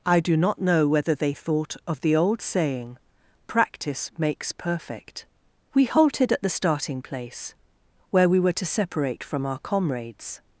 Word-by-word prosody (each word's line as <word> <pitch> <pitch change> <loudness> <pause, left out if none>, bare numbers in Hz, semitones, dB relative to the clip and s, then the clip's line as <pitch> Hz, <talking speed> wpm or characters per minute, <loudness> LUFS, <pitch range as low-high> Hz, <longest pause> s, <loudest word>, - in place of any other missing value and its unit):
I 175 -1 +5
do 165 0 +2
not 185 +6 +2
know 175 -5 +3
whether 150 +2 +2
they 145 0 -1
thought 155 +1 -3
of 160 -6 -5
the 155 -1 +3
old 195 +8 +2
saying: 130 -8 -2 0.5
Practice 145 -3 -1
makes 155 -2 -2
perfect. 170 -1 -7 0.5
We 270 0 +7
halted 285 -1 +4
at - - +2
the 195 -1 0
starting 145 -6 -1
place, 125 -3 -9 0.6
where 185 -1 +6
we 185 +1 +4
were 180 -1 +2
to 185 - -1
separate 155 - -2
from 140 -2 -4
our 135 -1 -4
comrades. 130 - -4
160 Hz, 160 wpm, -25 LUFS, 145-185 Hz, 0.6 s, We